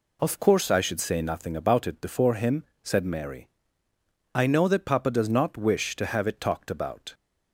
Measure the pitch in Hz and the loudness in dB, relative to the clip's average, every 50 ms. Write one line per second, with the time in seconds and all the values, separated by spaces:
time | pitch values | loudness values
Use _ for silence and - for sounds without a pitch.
0 | _ _ _ _ 160 160 - - - 202 196 185 - - 98 95 92 - 90 80 | _ _ _ _ -4 -4 -2 2 4 4 4 4 4 2 2 2 2 -2 -4 -6
1 | - - 90 82 80 80 80 - - 87 80 78 78 104 120 123 - 90 78 _ | -4 -2 -2 -2 -2 -4 -4 -6 -6 -8 -8 -2 2 2 2 2 2 -4 -8 _
2 | - - - - 127 123 117 107 117 117 139 156 - _ _ _ _ - - 101 | -12 -8 -2 2 2 2 2 0 -2 -2 -2 -2 -6 _ _ _ _ 0 0 0
3 | 87 92 82 78 76 71 67 64 - _ _ _ _ _ _ _ _ _ _ _ | 0 0 -6 -6 -6 -8 -12 -14 -16 _ _ _ _ _ _ _ _ _ _ _
4 | _ _ _ _ _ _ _ 135 127 131 143 156 180 190 190 190 - - 139 123 | _ _ _ _ _ _ _ 0 2 2 4 2 4 2 2 0 0 0 -2 0
5 | - 131 120 120 110 107 110 123 151 - - 117 107 110 98 - - - - - | 0 0 0 0 0 2 2 2 0 0 -4 -2 0 0 2 2 -2 -6 -4 -6
6 | 104 - - 110 98 110 - _ - 110 85 - _ - 92 78 80 69 58 55 | -6 -2 -2 -2 -2 -2 -4 _ -2 -2 -2 -2 _ -10 -6 -6 -6 -8 -8 -12
7 | _ - - _ _ _ _ _ _ _ | _ -18 -18 _ _ _ _ _ _ _